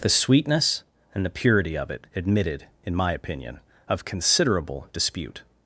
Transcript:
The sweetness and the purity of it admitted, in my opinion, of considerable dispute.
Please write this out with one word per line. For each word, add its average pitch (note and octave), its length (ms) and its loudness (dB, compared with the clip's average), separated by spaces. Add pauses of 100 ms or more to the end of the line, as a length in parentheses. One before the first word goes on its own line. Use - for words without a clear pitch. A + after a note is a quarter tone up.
The G#2 80 0
sweetness D3 720 2 (320)
and G2 100 -2
the F2+ 60 -2
purity F#2 480 2
of C#2 140 -6
it - 240 -12
admitted, F2+ 500 0 (180)
in F2 120 -4
my F2+ 180 0
opinion, C2 460 -10 (280)
of F#2+ 160 -2
considerable F2 880 0
dispute. D#2 500 -6 (220)